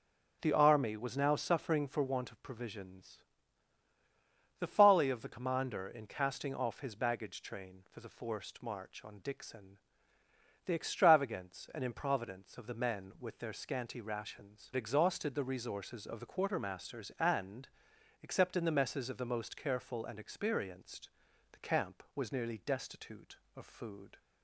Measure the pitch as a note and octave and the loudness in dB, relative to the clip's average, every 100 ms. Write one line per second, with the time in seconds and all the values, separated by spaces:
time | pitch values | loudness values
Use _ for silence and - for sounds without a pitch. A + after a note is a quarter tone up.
0 | _ _ _ _ D#3+ D#3 D3+ D3 A#2 G#2+ | _ _ _ _ 2 8 8 8 4 -2
1 | A#2 B2 C#3+ D3 - E3+ - D#3 C#3+ D#3 | -4 0 2 2 2 0 4 0 2 -2
2 | C3 C3 B2 - - A2+ A#2 G#2 F#2+ F#2+ | 0 -2 -4 -12 -12 -6 -6 -6 -10 -14
3 | - - _ _ _ _ _ _ _ _ | -20 -20 _ _ _ _ _ _ _ _
4 | _ _ _ _ _ _ D#3+ - G#3 F#3 | _ _ _ _ _ _ -4 8 10 10
5 | C#3 A#2+ B2 - B2+ C3 C3+ G#2+ F#2+ A#2+ | 4 0 -4 -6 -2 0 0 -4 -6 -10
6 | G#2+ - C#3 - C#3+ C3 A#2+ - C3 G#2+ | -12 -2 -2 -2 -6 -2 -4 -4 -10 -2
7 | B2 A#2+ G#2 - - G#2 F#2 F#2 F#2 - | -2 0 -6 -10 -10 -10 -10 -16 -18 -16
8 | B2+ - A#2 G#2+ - - B2 G2+ - - | -16 -10 -4 -4 -6 -10 -8 -8 -8 -14
9 | A2 G#2 C#3 C#3 - A2 F#2+ G2 _ _ | -14 -8 -8 -8 -12 -16 -18 -20 _ _
10 | _ _ _ _ _ _ - E3 - - | _ _ _ _ _ _ -2 -2 -2 6
11 | F3+ D#3 B2+ G2 F#2 - - - B2+ A2+ | 10 10 6 -4 -8 -16 -10 -4 -4 -2
12 | C#3+ C3+ A2 F#2+ G2 - A2 A2 B2 G#2 | 0 0 0 -10 -12 -12 -8 -2 -2 -2
13 | F#2+ F2+ A#2+ - A#2 G2+ - C3 A#2+ B2 | -8 -8 -10 -6 -8 -8 -4 -4 -4 -8
14 | G#2 G#2 G#2+ - G2+ G#2+ - B2+ G#2+ C#3 | -6 -6 -6 -14 -18 -20 -6 -4 2 4
15 | F3+ - D3+ C3 C3 C3 A2+ G2+ - A2+ | 4 2 -2 -2 -2 -2 -2 -4 -6 -10
16 | - A2+ - - F#3+ F3+ G2+ F#2 - A#2+ | -8 -8 -6 -2 0 0 -2 -4 -8 -10
17 | G2+ - E3 C3+ F#2+ A2 C#3 _ _ _ | -12 0 2 2 -2 -10 -14 _ _ _
18 | _ _ - - F3+ F3+ E3+ D3+ C3 D3 | _ _ -4 2 2 4 2 4 2 0
19 | B2 A#2 B2 A#2+ - - D3+ B2+ - A#2 | -4 -4 -2 -2 -4 -6 -2 -2 -2 -6
20 | A2+ G#2+ G#2 - G#3 F#3 F#2+ F2+ - - | -6 -8 -12 -4 -2 -2 -4 -10 -14 -16
21 | - _ _ _ _ - - D#3 F#2 - | -16 _ _ _ _ -18 0 0 0 -10
22 | - - A#2 C3+ A#2 A2+ - B2+ - - | -10 -6 -2 -2 -2 -4 -2 -2 -2 -14
23 | - G#2+ - - _ - A#2 - A2+ G2+ | -14 -14 -16 -20 _ -16 -16 -10 -10 -8
24 | G2+ - _ _ | -14 -20 _ _